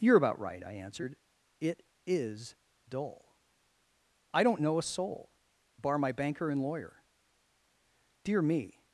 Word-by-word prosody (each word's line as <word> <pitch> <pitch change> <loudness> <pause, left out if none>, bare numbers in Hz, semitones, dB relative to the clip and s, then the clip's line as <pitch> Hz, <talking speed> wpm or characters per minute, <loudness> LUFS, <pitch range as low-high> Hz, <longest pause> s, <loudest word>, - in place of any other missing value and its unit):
"You're 235 +1 +11
about - - +3
right," 90 -3 -7
I 100 - -10
answered. 100 +7 -8 0.4
"It 165 +2 -2 0.2
is 115 -10 -1 0.3
dull! 135 +3 -8 1.0
I - - +7
don't 235 -8 +6
know 155 +2 +4
a - - +3
soul, 185 +2 -3 0.5
bar 145 +1 +1
my 135 -2 +3
banker 145 +4 -1
and 140 -2 +1
lawyer." 150 +3 -5 1.2
"Dear 205 0 +3
me!" 155 -3 +1
145 Hz, 135 wpm, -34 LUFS, 120-165 Hz, 1.2 s, You're